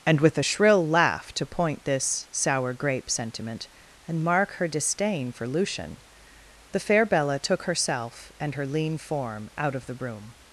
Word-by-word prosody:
And 160 -1 +5
with 160 0 +5
a 145 - +2
shrill 200 +3 +5
laugh 165 +1 +3
to 155 - -2
point 160 0 -3
this 135 -2 0
sour 130 -2 +1
grape 130 0 -3
sentiment, 115 -2 -4 0.4
and 165 -1 -3
mark 180 +4 +3
her 180 - -2
disdain 155 -1 -1
for 115 -1 -8
Lucian, 165 +10 -3 0.7
the 195 - -1
fair 210 +4 +5
Bella 145 -9 +1
took 185 +4 0
herself 155 -9 -2
and 145 -2 -5
her 140 -1 -4
lean 155 +2 -2
form 115 -9 -6
out 145 -2 -1
of 130 -2 -8
the 125 - -9
room. 120 -3 -11
145 Hz, 170 wpm, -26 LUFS, 125-165 Hz, 0.7 s, And